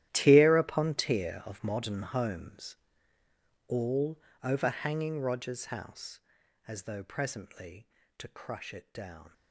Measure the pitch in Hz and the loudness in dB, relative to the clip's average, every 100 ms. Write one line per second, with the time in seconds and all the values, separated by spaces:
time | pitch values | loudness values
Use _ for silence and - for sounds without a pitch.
0 | _ - 147 143 156 160 160 - 160 143 | _ 4 10 12 10 6 4 0 0 -2
1 | - 110 85 90 101 98 107 110 117 101 | -2 -2 -2 -8 -12 -8 -4 -4 -4 -6
2 | 98 131 117 87 80 - - - _ _ | -4 -2 -2 -6 -12 -16 -18 -18 _ _
3 | _ _ _ _ _ _ _ 123 117 135 | _ _ _ _ _ _ _ -4 0 0
4 | 147 160 - _ 131 135 156 - 147 151 | -2 -6 -20 _ -4 0 -2 -2 -6 -4
5 | 156 156 131 127 127 123 - 113 92 - | -4 -2 -2 -2 -6 -10 -8 -10 -10 -16
6 | - - _ _ _ _ - 107 - 101 | -18 -18 _ _ _ _ -12 -12 -8 -10
7 | 95 - 139 110 92 - 92 95 - _ | -8 -6 -6 -6 -14 -16 -16 -16 -20 _
8 | _ - - - - 110 - 98 _ - | _ -18 -16 -14 -12 -10 -10 -14 _ -14
9 | 95 82 80 _ _ | -12 -14 -20 _ _